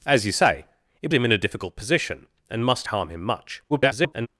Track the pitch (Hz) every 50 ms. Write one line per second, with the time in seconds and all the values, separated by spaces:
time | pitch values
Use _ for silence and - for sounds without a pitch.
0 | - - 143 123 101 104 - - 185 123 85 71 - _ _ _ _ _ _ _
1 | - 156 160 123 120 117 110 98 87 - - - - 87 _ - 101 110 170 165
2 | - - 82 - - _ _ _ _ _ 110 113 117 127 127 - - - 110 101
3 | 90 80 85 85 90 113 - - _ - - - _ _ 147 135 - - 110 113
4 | 165 147 - 117 117 - _